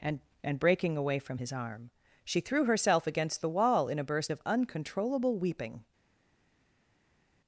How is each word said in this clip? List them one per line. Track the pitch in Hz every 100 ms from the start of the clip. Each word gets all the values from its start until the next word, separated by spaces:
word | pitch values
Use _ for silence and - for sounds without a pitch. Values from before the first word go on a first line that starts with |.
And | 151 147 _ _
and | 143 143
breaking | 165 185 175 151
away | 143 139
from | -
his | 131 120
arm, | 131 117 110 120 _ _ _
she | - 180
threw | - 277
herself | 247 220 208 165 160
against | 151 156 -
the | 160
wall | 170 240 220 135
in | 147
a |
burst | 139 151 151
of | 151
uncontrollable | - 233 247 160 147 - 226 269 254 214
weeping. | 180 - 113 117 - _ _ _ _ _ _ _ _ _ _ _ _ _ _ _